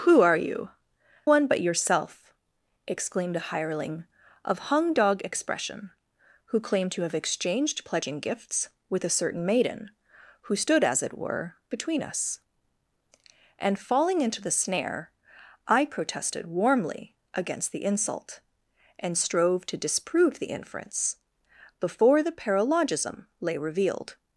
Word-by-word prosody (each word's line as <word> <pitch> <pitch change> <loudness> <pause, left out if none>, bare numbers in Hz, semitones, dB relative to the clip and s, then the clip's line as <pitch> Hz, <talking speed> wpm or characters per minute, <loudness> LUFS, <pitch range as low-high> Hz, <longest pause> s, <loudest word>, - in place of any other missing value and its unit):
"Who 345 -1 +9
are 170 -2 +7
you, - - -5 0.5
one 295 -1 +7
but 285 - +2
yourself," 170 0 0 0.5
exclaimed 180 -2 -3
a 165 - -4
hireling 155 +1 -4 0.4
of - - -3
hung 320 +3 +4
dog 200 -5 +4
expression 205 -2 -5 0.5
who 225 - 0
claimed 195 -5 -1
to 185 - -4
have 170 -1 -3
exchanged 250 - 0
pledging 150 -5 -3
gifts 235 - -2 0.2
with 185 -2 -2
a 175 - -1
certain 170 0 +1
maiden 220 +1 +1 0.5
who 205 - -1
stood, 310 +11 +4
as - - +3
it - - -4
were, - - -6
between 320 -3 -3
us, - - -2 1.2
and 195 0 +1
falling 310 +9 +2
into 230 -3 -1
the - - -5
snare, - - 0 0.6
I 270 - +6
protested 190 - -4
warmly 225 +10 0 0.2
against - - -3
the - - -7
insult, 205 +1 -2 0.6
and 175 -3 -3
strove 180 +1 +3
to - - -6
disprove 330 - +2
the - - -6
inference - - -3 0.6
before 240 - +5
the 335 - -2
paralogism 270 +6 0
lay 165 -1 -2
revealed. 190 - -2
200 Hz, 130 wpm, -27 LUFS, 175-280 Hz, 1.2 s, Who